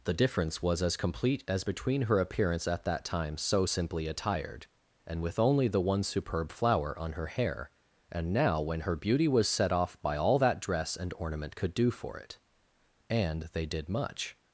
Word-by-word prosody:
The 90 - 0
difference 90 -6 +1
was 90 0 +1
as 85 -1 +2
complete 125 +10 0
as 95 0 0
between 130 +8 -1
her 110 -5 +4
appearance 85 -3 0
at 85 0 -2
that - - -2
time 80 -3 -3
so 95 +5 +2
simply 85 -3 -1
attired, 80 - -4 0.4
and 85 0 -5
with 85 +4 -4
only 130 +2 +5
the 100 -3 +2
one 95 +2 +2
superb 80 -5 -3
flower 115 -12 +1
on 80 -1 -6
her - - -5
hair - - -3 0.4
and 85 0 -3
now, 80 -4 +3
when 80 +1 -3
her 85 - -1
beauty 115 - +2
was 120 -8 +5
set 95 -4 +3
off 90 0 0
by 75 -3 -1
all 75 - +4
that 130 -4 +4
dress 85 -5 -2
and 90 0 -6
ornament 75 -3 -6
could 95 -5 -3
do 120 +6 +3
for - - -9
it. - - -15 0.7
And 85 -8 -1
they 80 - -2
did 80 -1 -5
much. - - -4
90 Hz, 195 wpm, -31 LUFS, 80-105 Hz, 0.7 s, only